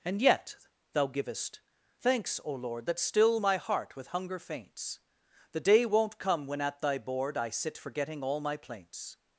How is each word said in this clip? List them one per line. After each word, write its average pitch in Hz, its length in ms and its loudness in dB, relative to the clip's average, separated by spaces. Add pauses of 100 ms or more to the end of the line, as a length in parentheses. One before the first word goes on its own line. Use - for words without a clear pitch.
And 196 180 -2
yet 240 340 4 (380)
thou 143 140 2
givest: 127 540 -6 (380)
thanks, 247 440 -2
O 151 100 -4
Lord, 120 320 -6
That 165 140 0
still 226 400 4
my 196 200 2
heart 151 380 -2
with 131 120 -10
hunger 185 320 -4
faints! - 600 -10 (520)
The 165 80 -4
day 220 260 6
won't 214 320 2
come 160 300 0
when 143 140 -4
at 143 180 -2
thy 139 180 0
board 131 380 -4
I 117 140 -2
sit - 280 -6
forgetting 143 460 -6
all 143 160 -2
my 147 160 -4
plaints. - 600 -14 (220)